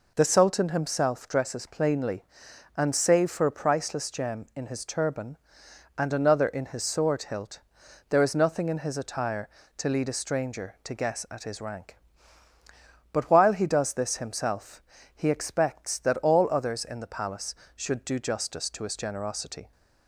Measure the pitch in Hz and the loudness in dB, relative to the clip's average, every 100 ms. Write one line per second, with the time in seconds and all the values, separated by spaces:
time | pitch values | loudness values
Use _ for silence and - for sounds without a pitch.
0 | _ - 156 - 190 190 180 165 151 - | _ 0 4 6 6 4 0 0 -2 0
1 | 135 120 - 135 127 123 - - 151 143 | 0 0 0 0 0 -6 -12 0 2 2
2 | 123 95 _ - - - - - 147 135 | 0 -4 _ -20 -20 -20 -10 -2 0 2
3 | - 175 175 - 151 - 151 151 - 147 | 4 4 4 2 0 2 2 2 0 -6
4 | - - 123 110 110 - 123 123 - - | -6 -6 -6 -6 -10 -10 -8 -10 -8 -2
5 | 156 131 110 151 _ - - - _ - | -2 -2 -10 -14 _ -20 -20 -20 _ -4
6 | 143 143 147 151 139 135 135 120 - - | -2 4 6 6 4 0 -6 -6 -4 0
7 | 156 139 - 107 101 - _ _ - - | 0 0 -4 -8 -8 -16 _ _ -20 -20
8 | _ 143 143 151 160 160 165 160 147 135 | _ 4 4 4 2 2 -2 -2 -4 -6
9 | 135 - 120 107 104 - _ - 143 135 | -6 -4 -2 -4 -8 -16 _ -6 -2 0
10 | 131 123 - 135 131 117 95 - - 120 | -2 -6 -4 -4 -4 -8 -12 -12 -12 -4
11 | 120 110 - 113 110 104 107 101 - _ | -4 -4 -12 -10 -10 -8 -8 -10 -14 _
12 | _ _ _ - _ _ - - - - | _ _ _ -20 _ _ -20 -20 -20 -20
13 | _ 151 - 170 202 190 185 151 139 - | _ -4 6 8 8 4 2 2 0 -2
14 | 127 - 117 - 120 104 - - _ - | -4 -4 -6 -4 -4 -4 -8 -20 _ -20
15 | - _ 151 147 - - 156 - - - | -20 _ -2 -2 -4 0 0 -2 -10 -2
16 | 127 127 151 165 185 147 123 117 - 120 | -2 0 4 4 4 0 -2 -6 -8 -10
17 | 110 - 104 98 - - - - - 127 | -10 -6 -6 -6 -12 -12 -20 -12 -4 -4
18 | - 127 - 110 - - - - 104 - | -2 -4 -2 -4 -4 -6 -10 -6 -8 -6
19 | 107 101 104 - - - - _ _ _ | -6 -4 -6 -6 -10 -14 -16 _ _ _